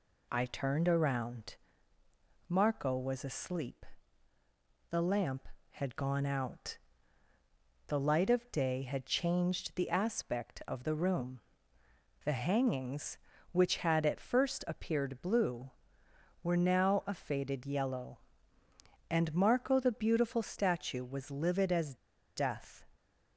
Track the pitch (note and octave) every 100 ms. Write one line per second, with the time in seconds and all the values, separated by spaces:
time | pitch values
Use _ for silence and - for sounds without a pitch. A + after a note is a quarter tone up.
0 | _ _ _ A#2+ B2 - C3+ D3 F3 E3+
1 | D3+ B2 A#2 A#2+ - - _ _ _ _
2 | _ _ _ _ - F3 G#3+ A3 C3+ C3
3 | C3 C3+ C3+ - - F3+ B2 - - -
4 | _ _ _ _ _ _ _ _ _ E3+
5 | F3 G3+ D#3 C3+ - - _ - C#3 -
6 | C#3 C#3 C#3 C#3 C3 - - - _ _
7 | _ _ _ _ _ _ _ _ - D3
8 | C#3+ D#3 G3 A#3+ - - C3 C3 C3 C3+
9 | - - E3+ F3+ F3+ F#3 - - - F3+
10 | A3 - - B2 - - - B2+ C#3 D#3
11 | F3+ F3 B2+ B2+ _ _ _ _ _ _
12 | _ _ - B2+ C3 G#3+ B3+ C3+ B2+ D3
13 | - - - - - F3 F3+ - E3+ D#3+
14 | D3+ A#2+ - B3 C4+ - - - - D3+
15 | C#3 B2+ F3 A#3 D#3+ A#2+ C3 - _ _
16 | _ - - - E3+ F3 F3+ F#3 F#3+ G3+
17 | - F#3+ - C#3 C3+ C3+ C#3 C#3 C3+ B2+
18 | B2+ B2+ - _ _ _ _ - - -
19 | _ E3 D#3+ D#3 G#3+ B3 - C4 B3+ A3
20 | A3 A3+ A#3 A#3 - - F#3+ F3 - B2+
21 | B2 C3+ - C#3 E3+ F3+ F#3+ F3 D3+ C3
22 | _ _ _ - C3+ G#2+ - - - _
23 | _ _ _